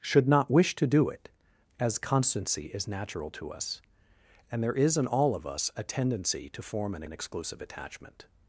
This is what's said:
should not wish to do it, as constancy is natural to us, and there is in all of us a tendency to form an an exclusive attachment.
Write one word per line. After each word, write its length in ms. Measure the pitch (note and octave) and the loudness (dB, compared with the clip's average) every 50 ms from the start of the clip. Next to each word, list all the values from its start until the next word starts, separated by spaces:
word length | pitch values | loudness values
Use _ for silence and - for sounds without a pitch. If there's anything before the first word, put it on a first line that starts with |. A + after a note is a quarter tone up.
should 260 | - - - C#3+ B2+ | -6 6 4 6 6
not 240 | C3+ D3 C#3+ - - | 8 6 4 4 6
wish 240 | B2+ E3 F3+ - - | 6 6 6 6 2
to 120 | - D#3 | 0 2
do 200 | B2+ B2+ D3+ C3+ | 4 6 4 4
it, 220 | E2 - - _ - _ _ _ _ _ _ _ _ _ - | 4 0 -8 _ -20 _ _ _ _ _ _ _ _ _ -2
as 180 | B2 A#2+ A2 | -2 0 0
constancy 680 | - - - C3+ C3+ C3 - - G#2+ - - - - D2+ - - | -2 -2 2 2 2 2 2 -2 -2 -2 -2 -4 -4 -6 -8 -6
is 140 | G2+ - | -6 -6
natural 420 | - G2+ F#2+ G#2 - - E2+ D2+ D#2 | -4 -4 -6 -6 -6 -6 -6 -6 -6
to 200 | - - D#2+ D2 | -8 -8 -10 -10
us, 300 | - - - - - - _ _ _ _ _ _ - _ _ _ - - _ _ | -8 -8 -6 -8 -8 -10 _ _ _ _ _ _ -20 _ _ _ -20 -20 _ _
and 100 | A#2+ A#2 | -4 -2
there 120 | A2+ A#2 - | 0 0 2
is 240 | C3+ C#3 D#3+ D#3 | 4 4 4 4
in 100 | D#3+ B2+ | 2 2
all 280 | - A#2+ B2+ D3 C#3+ G#2+ | 2 2 2 4 2 2
of 120 | D#2+ C#2+ | 0 -4
us 240 | D2 C#2 D2 - - _ | -6 -4 -4 -4 -4 _
a 60 | - - | -6 -8
tendency 680 | - - C3+ B2+ B2+ B2 G2 F2 - - C#2 C2 - | -4 -2 0 0 2 0 0 -2 -2 -2 -2 -6 -10
to 120 | - - | -12 -12
form 320 | - - - G#2+ G#2 G2+ F#2+ | -10 -6 -4 -4 -2 -2 -4
an 100 | D#2+ | -6
an 100 | D#2 D2+ | -8 -10
exclusive 500 | D#2+ - - - - F2 D#2 - - - | -10 -10 -10 -6 -6 -6 -6 -6 -10 -10
attachment. 640 | - - - - C#2+ - - - - - _ - - _ _ _ _ | -12 -12 -10 -12 -12 -12 -12 -16 -18 -20 _ -20 -20 _ _ _ _